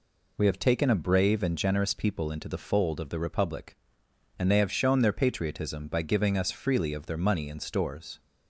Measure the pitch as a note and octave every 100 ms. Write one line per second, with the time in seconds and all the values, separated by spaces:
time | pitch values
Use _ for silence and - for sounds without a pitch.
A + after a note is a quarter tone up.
0 | _ _ _ - G#2 F2+ - B2 C3+ G2+
1 | D#2+ F#2 G2 G#2+ F#2 E2+ F#2+ G2 G2+ -
2 | G#2+ - D#2 D#2 D2+ D#2+ - G#2 F2 D#2
3 | D2+ E2 E2 - F#2 D#2 - _ _ _
4 | _ _ _ - F#2 G#2 G2+ - C3 C3+
5 | A2+ - B2+ - D#2+ - D2+ D2+ D2+ E2
6 | D#2+ G#2 G2+ G2 F2+ - - B2+ D#2 D2+
7 | - E2 G2 F2+ D2 D2+ - G2+ D#2+ D2
8 | - - _ _